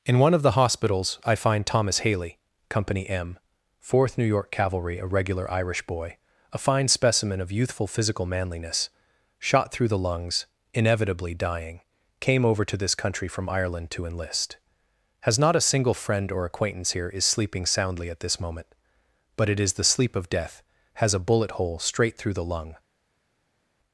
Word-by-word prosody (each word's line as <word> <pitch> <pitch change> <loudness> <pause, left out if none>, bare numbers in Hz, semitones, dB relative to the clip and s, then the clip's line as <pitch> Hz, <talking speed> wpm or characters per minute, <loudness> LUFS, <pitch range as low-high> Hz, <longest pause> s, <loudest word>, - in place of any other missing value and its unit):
In 125 - +4
one 145 +6 +7
of 175 - +4
the 140 -2 +4
hospitals 110 -7 +2
I 115 - +4
find 105 0 +1
Thomas 100 -4 +2
Haley, 90 -7 -2 0.3
company 95 -2 -2
M, 90 -2 -5 0.4
Fourth 130 -1 +2
New 120 - +2
York 105 -2 0
cavalry 90 -3 -2
a 95 - -8
regular 95 0 -2
Irish 90 -1 -3
boy, 85 -1 -8 0.3
a - - -5
fine 135 -1 +2
specimen 110 -6 +4
of 95 0 -7
youthful 115 +1 -2
physical 105 -1 -1
manliness 90 -3 -3 0.5
shot - - +2
through 120 - 0
the 105 -3 0
lungs 85 -1 -2 0.3
inevitably 110 -7 +1
dying 85 0 -5 0.4
came 130 -2 +3
over 110 -2 +3
to 100 - -4
this 95 -3 +1
country 95 -2 -4
from 95 +2 -7
Ireland 90 -3 -3
to 90 - -6
enlist 85 -2 -4 0.7
has 120 -2 +3
not 155 +3 +5
a 165 - +4
single 130 -4 +4
friend 100 -3 -3
or 90 -2 -2
acquaintance 90 0 -2
here 90 -1 -1
is 95 0 -1
sleeping 100 -5 +2
soundly 90 -2 0
at 85 - -12
this 85 -1 -1
moment, 85 -1 -9 0.7
(but 110 - +1
it 105 -1 +1
is 100 -2 +3
the - - +5
sleep 125 -3 +3
of 95 -2 -4
death) 85 -4 -4 0.3
has 110 -3 +3
a 90 -3 -3
bullet 115 -3 +3
hole 85 -3 -4
straight 115 +7 +1
through 105 - -3
the 85 - -4
lung. 80 -2 -7
95 Hz, 175 wpm, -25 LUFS, 90-110 Hz, 0.7 s, one